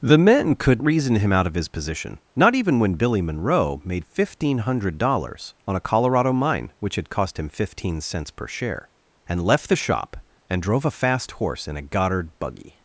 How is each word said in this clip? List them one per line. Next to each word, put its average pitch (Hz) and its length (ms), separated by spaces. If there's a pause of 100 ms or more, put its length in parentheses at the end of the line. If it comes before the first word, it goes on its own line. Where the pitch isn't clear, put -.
The 143 140
men 240 380
could 123 260
reason 147 340
him 101 160
out 95 140
of 82 80
his 85 160
position, 76 500 (160)
not 208 180
even 196 240
when 98 180
Billy 110 260
Monroe 80 640
made 90 200
fifteen 147 540
hundred 101 400
dollars 104 560 (100)
on 95 120
a 90 40
Colorado 123 520
mine 127 480
which 104 160
had 90 120
cost - 300
him 78 100
fifteen 90 520
cents 78 300
per - 180
share, - 400 (380)
and 87 180
left 123 240
the 185 80
shop, - 400 (320)
and 92 120
drove 110 240
a 143 60
fast 127 420
horse 78 360
in 73 80
a 73 60
Goddard 92 580
buggy. 64 440